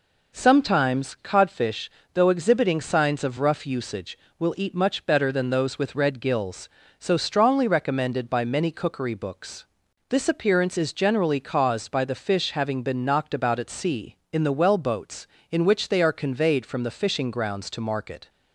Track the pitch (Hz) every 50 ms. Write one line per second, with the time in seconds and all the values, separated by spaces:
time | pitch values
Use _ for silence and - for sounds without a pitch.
0 | _ _ _ _ _ _ _ - - 247 269 285 269 - 202 156 131 127 127 135
1 | 135 - - _ - - - 196 196 175 - - 123 113 110 - - - _ _
2 | _ _ _ 180 180 180 185 175 156 202 240 220 247 185 160 160 - - - 160
3 | 151 147 147 139 - 135 120 120 139 147 151 - - 143 131 123 113 - - 98
4 | 85 - - _ _ _ _ _ 165 170 - - 196 190 - 180 185 202 - -
5 | _ - 151 143 143 135 135 135 127 127 127 131 131 131 - - 143 - - 143
6 | 143 143 139 120 - 131 127 113 101 92 90 - - - _ _ _ - _ _
7 | - - 180 156 - - - 208 214 247 269 277 262 220 180 151 - - 135 135
8 | 127 127 123 127 120 120 131 120 117 117 127 147 165 165 156 - - 170 - -
9 | 135 123 113 101 - 95 90 _ - - - - - _ _ _ _ _ _ _
10 | _ _ 254 269 - 330 311 - - 214 185 180 180 180 - 180 160 139 - -
11 | 190 202 226 220 180 156 147 139 - - - 151 135 127 117 110 - - - 131
12 | 131 127 131 - - - 196 180 - - - 156 139 143 135 131 120 131 127 127
13 | 123 135 139 151 - _ 147 127 127 120 117 120 117 - - - - 185 143 110
14 | 95 - _ _ _ _ - 160 156 143 139 139 165 190 208 190 139 127 113 98
15 | - _ - - - _ _ _ _ _ - 170 170 185 214 - - - 202 185
16 | 170 160 151 - - 139 127 123 156 165 151 131 113 - - 123 120 117 - -
17 | 208 196 - - 135 123 110 120 113 104 101 101 98 - - - 113 110 107 107
18 | - - 85 73 - _ _ _ _ _